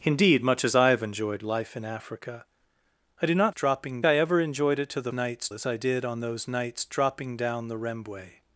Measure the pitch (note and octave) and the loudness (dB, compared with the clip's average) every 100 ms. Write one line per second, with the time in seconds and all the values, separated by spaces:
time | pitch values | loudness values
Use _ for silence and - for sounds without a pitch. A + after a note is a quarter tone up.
0 | D#3+ C#3+ G3 C3+ B2 B2+ B2 B2+ B2+ A#2+ | 0 4 6 6 4 2 4 6 6 4
1 | G#2+ G2+ G#2+ G#2 G#2+ A2+ A2 B2 A2 A2+ | 0 -4 -4 -4 -4 -4 -4 -10 -8 -10
2 | - A#2 - A#2 - _ _ _ _ _ | -10 -12 -12 -14 -18 _ _ _ _ _
3 | _ _ D#3 F3 G#3+ - C#3 C3+ - B2 | _ _ 0 2 2 2 0 0 -4 0
4 | D#3+ D3 D#3+ F3 D#3+ C3+ D3 C#3+ C3+ D3 | 2 4 4 2 2 0 2 2 -2 -4
5 | B2 B2 B2 A#2+ - G#2+ C3+ A#2 B2+ B2+ | -4 -4 -4 -4 -8 -6 -4 -2 0 0
6 | B2 A#2 A#2 A#2 - B2 A#2+ - - - | -2 -4 -4 -6 -4 -4 -4 -6 -6 0
7 | C3+ C3+ C3 A#2+ A#2+ A#2+ A#2 A2+ A#2 A2+ | 0 0 -10 -4 -2 -2 -6 -6 -6 -6
8 | G#2+ G2 F2+ - _ | -8 -12 -14 -20 _